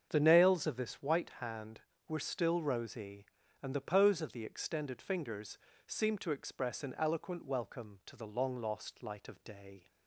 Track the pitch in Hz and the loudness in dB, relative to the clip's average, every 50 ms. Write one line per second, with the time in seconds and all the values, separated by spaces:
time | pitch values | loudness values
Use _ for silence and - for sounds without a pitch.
0 | _ _ - 147 147 156 165 170 180 185 185 165 - 160 123 117 127 - - - | _ _ 2 6 8 10 10 10 10 8 6 4 0 -2 -2 -2 -4 -6 -6 -8
1 | - 139 160 175 - - - - 131 117 113 110 107 107 110 - _ _ _ _ | -2 0 0 0 0 -4 -10 -8 -8 -6 -6 -6 -8 -10 -12 -16 _ _ _ _
2 | _ - 156 151 - - - - 170 165 170 175 160 147 127 120 117 110 - 123 | _ -6 -6 -4 -4 -6 -2 0 2 2 2 2 0 0 0 0 -2 -4 -6 -8
3 | 104 101 101 101 101 _ _ _ _ _ _ _ - 131 135 135 - - 175 196 | -8 -8 -10 -14 -18 _ _ _ _ _ _ _ -6 -4 -4 -4 -2 2 4 6
4 | 202 208 196 - 170 123 - 120 110 - _ - - - 170 151 147 131 127 - | 6 6 4 2 -4 -6 -6 -8 -8 -8 _ -8 -6 -4 -4 -4 -4 -4 -8 -10
5 | - - 190 180 147 117 107 101 107 - - _ _ - - _ _ - - - | -6 -6 -4 -4 -2 -4 -6 -6 -6 -10 -14 _ _ -20 -20 _ _ -8 -2 0
6 | 220 214 220 196 - 175 147 - - - - - 131 123 - - - 131 - - | 2 2 0 0 -2 -4 -4 -4 -4 -12 -4 -2 -2 -2 -2 -4 -6 -6 -2 0
7 | 156 156 165 160 - - 180 170 - 131 135 127 113 - - 131 113 107 101 95 | 0 0 0 0 -4 -6 -8 -8 -4 -2 -2 -2 -2 -4 -8 -10 -10 -10 -14 -16
8 | _ - - 110 117 107 104 120 131 131 127 123 113 110 107 104 - - - - | _ -18 -10 -10 -10 -4 0 0 0 0 0 -2 -2 -2 -2 -4 -6 -14 -12 -8
9 | - 110 104 101 - - 98 - _ - 104 101 101 98 98 95 _ _ _ _ | -8 -8 -8 -8 -10 -14 -14 -12 _ -14 -14 -12 -12 -14 -14 -16 _ _ _ _
10 | _ | _